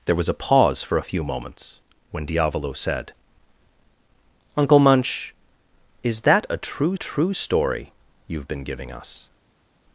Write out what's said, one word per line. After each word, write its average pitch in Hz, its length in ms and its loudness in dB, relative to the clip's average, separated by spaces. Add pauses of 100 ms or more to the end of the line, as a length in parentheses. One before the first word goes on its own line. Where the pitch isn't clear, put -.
There 90 100 2
was 85 140 0
a 87 40 0
pause 101 480 2
for - 160 -2
a 78 60 0
few 87 220 -4
moments, 64 580 -10 (280)
when 78 140 -6
Diavolo 78 480 -2
said, 67 400 -6 (1400)
"Uncle 147 240 6
Munch, 135 540 4 (720)
is 113 180 -2
that 175 260 4
a - 80 -4
true 180 400 -4
true 185 400 -2
story 67 640 -2 (320)
you've 76 220 -6
been 71 160 -6
giving 64 280 -10
us?" - 380 -14 (640)